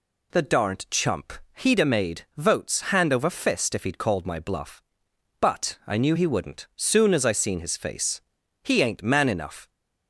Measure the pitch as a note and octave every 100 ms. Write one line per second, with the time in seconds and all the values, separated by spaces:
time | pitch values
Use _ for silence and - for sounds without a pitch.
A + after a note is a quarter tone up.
0 | _ _ _ F3 D3 C#3+ G2+ F#2+ - -
1 | C3+ E2 - - - - C4 A3 D3+ A2+
2 | F2+ E2 - - F3 D3 - - - F#3+
3 | E3+ B2+ D#3 - - F2+ - A2+ F#2+ -
4 | A2+ G2 F2+ E2 F2+ F2+ - - _ _
5 | _ _ _ _ G#3 - - - - G#2+
6 | C#3 D#3+ F3 G#2+ D#2 - - - - G#3+
7 | A3 E3 B2 G2+ - F2+ E2+ - - -
8 | - - _ _ _ _ - B3+ B2 G2
9 | G#2 C#3+ C3+ F2+ D2 - - _ _ _